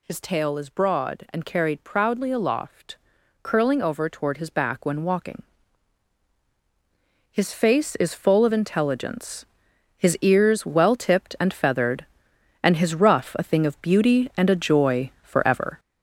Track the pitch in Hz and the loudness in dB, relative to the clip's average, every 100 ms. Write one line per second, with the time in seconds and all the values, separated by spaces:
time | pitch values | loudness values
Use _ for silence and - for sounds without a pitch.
0 | - 175 - 170 151 147 143 - 196 165 | -12 -12 -6 -2 -2 -4 -8 -2 0 0
1 | 131 - - 165 - 175 160 147 - 202 | -4 -8 -10 -10 -4 -2 -2 -4 -4 -2
2 | 214 240 262 254 160 117 - _ - - | 0 -2 -4 -2 -2 -4 -8 _ -20 -20
3 | _ _ _ _ - 220 240 285 175 151 | _ _ _ _ -2 0 2 0 -2 -2
4 | 160 - 143 143 160 - 127 127 143 147 | -6 -4 -4 -4 -6 -4 -4 -4 -6 -4
5 | 170 180 - - _ _ _ _ _ _ | -4 -4 -6 -16 _ _ _ _ _ _
6 | _ _ _ _ _ _ _ _ _ _ | _ _ _ _ _ _ _ _ _ _
7 | _ _ _ - 196 - 220 269 302 - | _ _ _ -4 -4 2 2 4 0 -4
8 | 170 - - 196 233 220 208 165 147 127 | -4 0 2 4 4 0 -2 -2 -2 -4
9 | - - - - - _ _ _ _ _ | -6 -10 -14 -16 -18 _ _ _ _ _
10 | 180 165 190 190 214 220 165 156 180 247 | 0 2 4 4 4 0 0 2 2 2
11 | - 180 _ - 185 - 139 131 120 127 | 0 0 _ -4 -4 0 -2 0 -2 -4
12 | - _ _ _ _ _ 170 160 170 160 | -10 _ _ _ _ _ 0 2 0 2
13 | 208 143 - - - 160 156 - 165 196 | 4 4 -2 -8 -2 0 0 -4 0 2
14 | 226 247 247 - 185 185 - 147 139 127 | 4 2 0 0 0 0 2 2 2 0
15 | 131 _ _ - - 127 - - _ _ | -4 _ _ 0 2 0 -4 -10 _ _